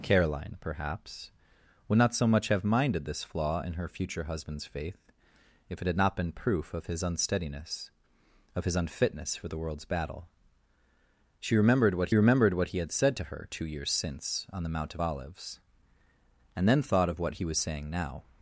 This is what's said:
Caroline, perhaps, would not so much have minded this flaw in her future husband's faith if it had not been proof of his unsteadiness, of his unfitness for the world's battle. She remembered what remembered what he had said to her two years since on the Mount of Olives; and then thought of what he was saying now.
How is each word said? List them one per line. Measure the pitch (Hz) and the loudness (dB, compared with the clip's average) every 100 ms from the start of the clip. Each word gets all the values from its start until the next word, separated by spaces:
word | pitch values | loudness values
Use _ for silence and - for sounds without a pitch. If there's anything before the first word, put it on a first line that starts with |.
Caroline, | - 98 82 71 78 85 | 4 4 4 -2 -8 -10
perhaps, | 80 76 76 95 - - - _ _ _ _ _ - | -8 -4 -4 -6 -10 -18 -18 _ _ _ _ _ 2
would | 107 | 4
not | 120 | 4
so | - 117 | 4 4
much | 110 - | 4 4
have | 101 | 2
minded | 104 117 143 87 | 4 2 2 0
this | 69 - | -2 -8
flaw | - 85 78 82 | -6 -2 0 0
in | 85 | -2
her | 85 85 | -4 -6
future | - 92 - | -4 -4 -4
husband's | 78 80 - 76 | -4 -6 -6 -10
faith | - - 78 - _ _ _ _ _ _ _ | -8 -8 -8 -10 _ _ _ _ _ _ _
if | 90 | -4
it | 90 | 0
had | 87 | 4
not | 95 | 2
been | - 87 | 2 -4
proof | - - 90 - | -2 0 0 -2
of | 82 - | -8 -4
his | 85 | -2
unsteadiness, | 90 82 - 101 80 71 78 - - _ _ _ _ _ _ | -2 -2 0 0 -2 -8 -10 -12 -12 _ _ _ _ _ _
of | - | -4
his | 92 | 0
unfitness | 87 85 - 120 73 71 | 0 -2 0 0 0 -8
for | - 85 | -8 -6
the | 80 | -6
world's | 80 76 | -4 -6
battle. | - 87 78 73 85 _ _ _ _ _ _ _ _ _ _ _ | -4 -4 -2 -8 -14 _ _ _ _ _ _ _ _ _ _ _
She | - | 0
remembered | 110 107 131 110 | 4 6 6 4
what | 90 90 | 4 4
remembered | 110 110 131 107 | 6 6 6 4
what | 90 87 | 4 -2
he | 95 | -2
had | 82 | -4
said | - 135 131 | 0 0 0
to | |
her | 90 76 80 | -8 -10 -10
two | - 80 | -8 -6
years | 73 69 | -6 -4
since | - 82 71 - - - | -4 -4 -8 -8 -10 -8
on | 95 | -6
the | 82 | -4
Mount | 80 78 | -4 -6
of | 80 | -4
Olives; | 85 71 65 90 - - _ _ _ _ _ _ _ _ _ - | -4 -4 -10 -14 -16 -18 _ _ _ _ _ _ _ _ _ 0
and | 95 | 4
then | 139 | 4
thought | 139 95 87 | 4 2 2
of | 82 | 0
what | 82 - | -4 -4
he | 85 | -4
was | 78 | -2
saying | - 76 73 | -4 -6 -4
now. | 85 76 71 _ _ | -4 -4 -8 _ _